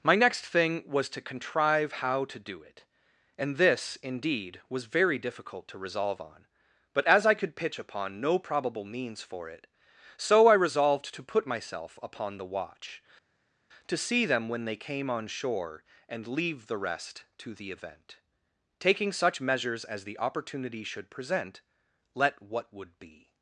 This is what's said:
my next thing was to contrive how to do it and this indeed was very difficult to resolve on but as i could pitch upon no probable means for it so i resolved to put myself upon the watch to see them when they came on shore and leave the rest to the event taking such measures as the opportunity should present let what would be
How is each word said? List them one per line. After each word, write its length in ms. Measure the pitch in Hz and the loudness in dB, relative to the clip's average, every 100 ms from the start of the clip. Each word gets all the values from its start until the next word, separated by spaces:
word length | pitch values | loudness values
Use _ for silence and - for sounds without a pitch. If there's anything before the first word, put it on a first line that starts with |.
my 120 | 147 | 6
next 260 | 190 247 - | 6 6 2
thing 420 | - 175 165 165 - | 0 2 2 0 0
was 220 | 139 131 | -2 0
to 120 | - | -8
contrive 800 | - 131 - 160 151 156 151 - | -10 -10 -4 2 4 4 0 -4
how 220 | 131 135 | -2 -2
to 140 | 135 117 | -2 -8
do 240 | 101 87 | -12 -12
it 220 | 76 - _ _ _ _ _ - | -14 -20 _ _ _ _ _ -6
and 200 | 143 139 | -4 4
this 400 | 180 123 - - | 4 4 -2 -10
indeed 600 | 131 127 151 127 92 - _ | -8 -4 -2 -2 -6 -14 _
was 180 | 131 | -8
very 340 | 117 165 185 131 | -2 2 2 0
difficult 480 | 120 - - 95 - | -4 -8 -12 -14 -12
to 100 | 98 | -10
resolve 420 | 95 101 101 92 | -6 -2 -2 -2
on 280 | 78 78 _ _ _ _ _ | -8 -16 _ _ _ _ _
but 140 | 139 | 0
as 180 | 160 196 | 6 6
i 120 | 214 | 6
could 200 | 214 175 | 2 -2
pitch 220 | - - - | -4 -6 -6
upon 420 | 107 104 98 98 | -8 -6 -6 -2
no 200 | 139 180 | 0 0
probable 440 | - 147 127 113 | 0 -2 -2 -6
means 380 | 101 120 123 107 | -10 -8 -8 -10
for 260 | - 90 82 | -10 -10 -10
it 200 | 82 - _ _ _ - - | -14 -20 _ _ _ -20 -10
so 300 | - 214 226 | 6 10 10
i 80 | |
resolved 580 | 208 175 143 143 143 - | 8 6 4 4 4 -2
to 100 | - | -14
put 220 | 131 220 | -2 -2
myself 540 | 135 113 - 87 82 - | 0 -6 -6 -10 -10 -12
upon 380 | - - 104 98 | -14 -6 -6 -6
the 100 | 92 | -4
watch 540 | 95 87 - - - _ - _ _ _ _ _ - - | -4 -4 -10 -16 -16 _ -20 _ _ _ _ _ -20 -6
to 100 | 175 | -4
see 300 | - 240 208 | 0 0 4
them 240 | 123 113 | 2 0
when 160 | 120 113 | -4 -4
they 100 | 107 | -6
came 320 | - 139 139 | -6 -4 -2
on 180 | 117 107 | -4 -4
shore 580 | - 135 107 82 78 _ _ _ | -6 -2 -2 -4 -10 _ _ _
and 200 | 120 110 | -10 -6
leave 400 | 135 170 143 107 | -4 -4 -6 -8
the 100 | 110 | -4
rest 480 | 95 82 - - - - | -4 -4 -8 -16 -20 -16
to 160 | 127 | -14
the 160 | 104 98 | -12 -12
event 460 | 90 85 78 - - _ _ _ _ _ _ | -10 -12 -16 -20 -20 _ _ _ _ _ _
taking 320 | 180 202 202 | 2 2 0
such 300 | 180 180 - | 2 2 2
measures 440 | 131 131 120 117 | -2 0 -2 -6
as 200 | - 107 | -6 -10
the 140 | 98 107 | -10 -6
opportunity 680 | 120 151 147 143 127 113 | -4 -4 -8 -8 -8 -8
should 240 | 104 - 95 | -10 -10 -12
present 540 | - 131 180 95 - _ _ _ _ _ | -12 -4 -4 -4 -14 _ _ _ _ _
let 280 | - 139 - | 0 0 0
what 280 | 101 113 - | -6 -6 -6
would 280 | 101 90 _ | -14 -14 _
be 320 | 85 78 87 _ | -20 -20 _ _